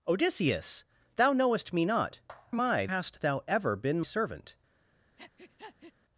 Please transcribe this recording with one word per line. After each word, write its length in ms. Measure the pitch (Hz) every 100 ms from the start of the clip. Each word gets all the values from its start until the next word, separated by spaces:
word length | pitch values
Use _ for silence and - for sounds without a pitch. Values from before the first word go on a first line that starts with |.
| -
"Odysseus, 760 | 190 349 - 160 87 - - - _ _
thou 180 | - 254
knowest 400 | 262 254 220 -
me 120 | 175
not, 340 | 170 226 98 - - - -
am 120 | 233
I 260 | 247 151 98
hast 340 | 185 - -
thou 220 | 147 139 -
ever 280 | 214 160
been 260 | 101 131 165
servant! 560 | 160 220 196 78 - - _ _ _ _ _ _ 339 _ 359 _ 427 _ 320 _ _